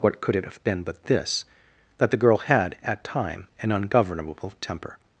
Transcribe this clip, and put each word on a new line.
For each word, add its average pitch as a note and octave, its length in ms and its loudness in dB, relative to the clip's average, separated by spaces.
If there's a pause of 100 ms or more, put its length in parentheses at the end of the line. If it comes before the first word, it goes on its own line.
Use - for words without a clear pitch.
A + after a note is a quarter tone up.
What - 180 2
could G#2 160 -2
it F#2+ 100 -2
have - 180 -18
been F#2 180 -2
but - 240 -10
this, - 400 -2 (540)
that A#2 120 4
the B2+ 60 2
girl A2 200 6
had, G#2 460 2
at G#2+ 200 -4
time, F#2 420 -6 (160)
an A2 100 0
ungovernable G2 880 0
temper? - 380 -10 (240)